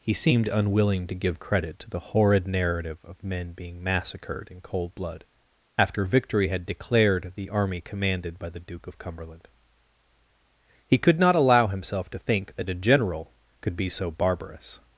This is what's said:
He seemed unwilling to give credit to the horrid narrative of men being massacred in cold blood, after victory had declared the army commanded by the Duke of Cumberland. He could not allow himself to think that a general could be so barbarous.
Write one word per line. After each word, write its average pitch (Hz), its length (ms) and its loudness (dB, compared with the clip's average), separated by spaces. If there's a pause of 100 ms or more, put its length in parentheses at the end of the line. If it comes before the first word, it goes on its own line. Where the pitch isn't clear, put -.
He 110 100 0
seemed 117 340 2
unwilling 101 600 2
to 92 80 -6
give 90 220 -2
credit - 420 -2
to - 100 -18
the 113 200 -8
horrid 101 380 4
narrative 85 560 -2
of 87 200 -16
men 90 300 -6
being 87 300 -12
massacred - 680 -4
in 90 100 -18
cold 87 360 -6
blood, 82 300 -8 (520)
after 101 280 2
victory 104 420 2
had 90 180 -4
declared 95 680 0
the 98 160 -8
army 95 300 0
commanded 92 580 -4
by 85 100 -8
the 85 100 -12
Duke 87 280 -12
of - 100 -16
Cumberland. 82 500 -14 (1400)
He - 100 4
could 165 220 4
not 180 160 6
allow 127 320 6
himself 95 420 -4
to 120 100 -10
think 101 380 -2
that 92 140 -6
a 92 60 -4
general 92 580 2 (260)
could 92 160 -2
be 92 140 -2
so 90 200 -4
barbarous. - 680 -4 (180)